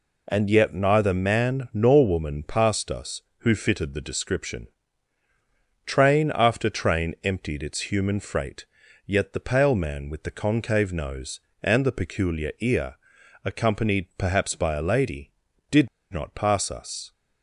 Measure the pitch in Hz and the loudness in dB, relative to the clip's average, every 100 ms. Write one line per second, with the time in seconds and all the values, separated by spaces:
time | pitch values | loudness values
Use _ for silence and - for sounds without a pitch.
0 | _ _ - 101 101 107 107 90 98 107 | _ _ -2 0 4 4 4 2 2 4
1 | 101 92 95 110 123 135 123 104 117 147 | 4 2 2 2 0 -2 -6 2 6 8
2 | 117 85 78 73 - 113 110 104 - 62 | 6 2 -2 -6 -4 2 2 0 -6 -10
3 | 64 - _ _ 117 107 - 101 78 71 | -10 -14 _ _ 0 2 0 -2 -4 -6
4 | 67 - - 90 - 60 55 _ _ _ | -8 -8 -4 -4 -4 -12 -14 _ _ _
5 | _ _ _ _ _ _ _ _ - - | _ _ _ _ _ _ _ _ -4 4
6 | 135 147 156 - 117 - 110 - 110 82 | 4 4 2 4 2 2 -4 0 0 2
7 | 82 - 98 95 - 73 76 - - 101 | -2 -2 -4 -4 -6 -6 -6 -8 -4 -2
8 | 98 101 - 82 69 - - _ _ - | 0 -2 -2 -6 -6 -12 -20 _ _ -20
9 | - 98 98 - - 127 143 113 78 71 | -2 0 0 -8 -2 2 2 2 -2 -6
10 | 71 76 - - 104 113 - 107 98 87 | -8 -8 -10 -6 -2 -2 0 0 0 -4
11 | 69 67 65 - _ _ - 117 135 - | -6 -8 -12 -16 _ _ 0 2 0 -2
12 | 92 - 92 80 76 - 117 104 65 - | -6 -2 -2 0 -6 -4 -2 -2 -2 -12
13 | _ _ - - 101 - 113 104 110 98 | _ _ -20 -10 -10 -2 -2 0 0 0
14 | 87 - 95 98 - - 85 76 82 120 | -4 -4 0 0 -2 -4 -2 -2 0 0
15 | 135 69 69 _ _ _ _ 147 127 _ | -2 -6 -14 _ _ _ _ 2 2 _
16 | _ 78 58 - 104 101 - 58 - - | _ -8 -8 -4 0 0 -2 -10 -12 -14
17 | - _ _ _ | -14 _ _ _